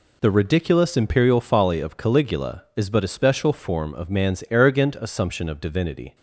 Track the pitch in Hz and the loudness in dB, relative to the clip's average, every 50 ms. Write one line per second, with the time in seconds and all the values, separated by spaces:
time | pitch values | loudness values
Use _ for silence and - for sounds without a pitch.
0 | _ _ _ _ - 107 95 104 101 98 156 165 - - 175 170 175 - - 135 | _ _ _ _ 0 4 4 4 2 4 0 0 2 2 2 2 2 2 0 -2
1 | 113 - - 131 123 123 123 120 - - 123 110 98 92 85 78 71 78 - - | -2 0 2 2 4 4 2 0 0 0 2 2 2 2 0 -2 -4 -6 -10 -4
2 | - 110 120 147 147 - 87 71 67 62 62 - _ _ _ - 101 95 107 110 | -2 2 2 2 2 0 -4 -6 -6 -6 -8 -12 _ _ _ -6 -4 0 0 0
3 | 95 95 - - - 131 135 - - 156 139 - - - 90 80 78 78 65 65 | 0 -2 -4 0 0 0 0 2 -2 -2 -2 -2 -6 -4 -4 -4 -4 -6 -8 -10
4 | 87 82 101 98 95 95 92 - - _ 113 117 127 143 131 139 139 143 139 - | -8 -4 -2 0 0 0 -2 -4 -6 _ 4 4 4 4 4 2 0 -2 -2 -8
5 | 113 104 - - 95 85 - - 87 80 76 73 - 80 76 92 90 82 71 64 | -12 -8 -4 -4 -4 -4 -2 -6 -6 -6 -6 -6 -8 -6 -4 -2 -4 -4 -6 -10
6 | 62 65 _ _ | -14 -16 _ _